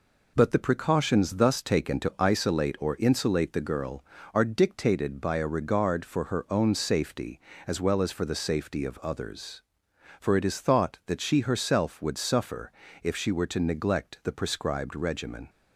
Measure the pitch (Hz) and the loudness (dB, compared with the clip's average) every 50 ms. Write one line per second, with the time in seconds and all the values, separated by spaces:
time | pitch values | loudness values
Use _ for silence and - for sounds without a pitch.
0 | _ _ _ _ _ _ _ - 117 - - 139 - - 127 - - - 160 156 | _ _ _ _ _ _ _ 4 4 6 4 0 2 0 0 0 2 2 2 2
1 | 143 - 131 107 95 85 95 95 117 127 131 - - - 104 82 - - 69 67 | 4 4 4 4 4 2 2 2 4 4 4 0 -2 2 2 2 2 0 -4 -2
2 | - - - - 92 98 104 - - 104 85 78 76 71 - - 73 76 71 - | -2 -4 0 2 2 2 2 2 2 0 2 2 0 0 -2 -2 -4 -4 -2 2
3 | 110 123 131 - - 120 95 87 80 - - 85 76 85 80 71 67 64 69 69 | 2 2 2 4 2 0 2 2 0 0 -2 -6 -4 -2 -4 -4 -4 -6 -8 -12
4 | _ _ - - - - - 107 113 113 110 - 190 196 _ - - 120 98 73 | _ _ -20 -20 -20 -2 0 0 0 2 4 2 2 2 _ -2 2 2 2 2
5 | 73 71 69 69 - 82 82 80 78 76 80 80 76 76 107 104 104 95 87 85 | 0 -4 -4 -4 -4 -2 0 0 -2 -2 -2 -4 -2 0 0 2 2 2 0 -2
6 | 82 - - 92 78 - 95 85 - _ 95 104 113 110 104 - - - 110 80 | -4 -4 -6 -6 -4 -2 -4 -4 -2 _ 0 2 2 2 2 0 0 0 0 0
7 | 73 - - - 60 58 - _ _ - - - - - 87 82 92 95 101 98 | 0 -2 -6 -10 -10 -10 -12 _ _ -20 -20 -16 -8 -8 -6 0 0 2 2 2
8 | 92 90 - - 92 76 80 - - - 80 78 - - - 76 69 65 62 - | 0 -2 -2 -6 -4 -4 -4 -4 -2 -2 -2 -2 -2 -4 -6 -6 -6 -6 -8 -8
9 | - 80 78 - 64 52 50 - - - - - _ _ _ _ _ _ _ _ | -8 -8 -6 -6 -8 -12 -12 -14 -14 -16 -16 -18 _ _ _ _ _ _ _ _
10 | _ - - - - 113 98 95 90 95 - - - - 131 123 95 - - _ | _ -20 -20 -6 0 2 2 4 2 0 -2 0 2 4 4 4 4 0 -4 _
11 | _ - 110 - - - 151 147 113 131 127 - - - 139 110 85 78 - - | _ -6 -4 -4 0 2 2 2 2 0 -2 -2 0 0 2 2 0 -2 -6 -6
12 | 80 78 67 - - - 131 120 - - 73 57 57 - _ - - - - - | -6 -6 -4 -4 -2 0 0 0 0 -2 -10 -12 -12 -16 _ -20 -20 -20 -20 -4
13 | - 85 - - - 113 95 82 87 - - 95 87 82 82 78 - 101 98 80 | -4 -4 -4 -2 -2 -2 0 0 -2 -2 0 0 0 0 0 0 0 0 0 0
14 | - _ - _ _ 87 - - 98 - - - - 82 71 69 69 65 - 76 | -2 _ -20 _ _ -8 -4 -4 -4 -4 -4 -4 -4 -4 -2 -2 -4 -6 -6 -4
15 | 78 85 78 - - 60 57 58 64 - _ _ _ _ _ | -2 -2 -2 -4 -6 -10 -10 -12 -14 -16 _ _ _ _ _